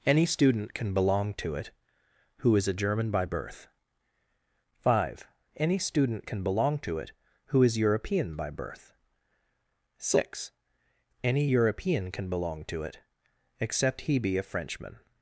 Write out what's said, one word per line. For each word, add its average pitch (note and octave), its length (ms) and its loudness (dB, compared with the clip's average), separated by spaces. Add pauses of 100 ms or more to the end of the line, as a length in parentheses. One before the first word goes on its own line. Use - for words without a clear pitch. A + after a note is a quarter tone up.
Any D3+ 200 6
student B2 480 2
can G2+ 220 -2
belong G2 400 2
to D#2+ 180 -4
it C#2+ 180 -6 (680)
who A#2 180 4
is G2 120 2
a F#2+ 60 0
German G#2 380 -2
by F#2+ 140 2
birth. E2 440 -6 (1080)
Five. G#2 500 0 (300)
Any E3+ 200 0
student C3+ 480 0
can G#2 160 -6
belong A2+ 380 0
to D#2+ 200 -4
it - 120 -10 (360)
who C3 160 4
is A2+ 140 4
European G#2+ 600 0
by D#2 120 -6
birth. - 440 -12 (1040)
Six. - 540 -2 (680)
Any C3+ 260 0
European A#2 680 2
can F#2+ 180 -6
belong E2+ 360 -4
to D#2+ 180 -6
it, - 160 -10 (600)
except B2+ 420 -2
he C#3+ 180 0
be F#2+ 180 0
a F#2+ 60 0
Frenchman. - 560 -10 (220)